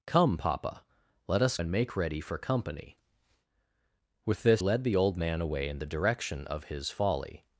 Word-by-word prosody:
Come, - - +5
papa, - - -3 0.4
let - - +2
us 130 0 +4
and 85 0 -3
make 120 +3 0
ready 80 -5 -1
for - - -6
company." 130 -3 -4 1.3
With - - -1
this 115 -5 +6
led 105 +7 +2
the 120 -6 +2
old 95 0 +4
man 85 -1 -1
away 75 -3 -2
in 70 -1 -7
the 75 - -5
direction 75 -1 -1
of 75 0 -6
his 70 -2 -5
"Folly." 100 -9 -2
85 Hz, 175 wpm, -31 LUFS, 75-110 Hz, 1.3 s, this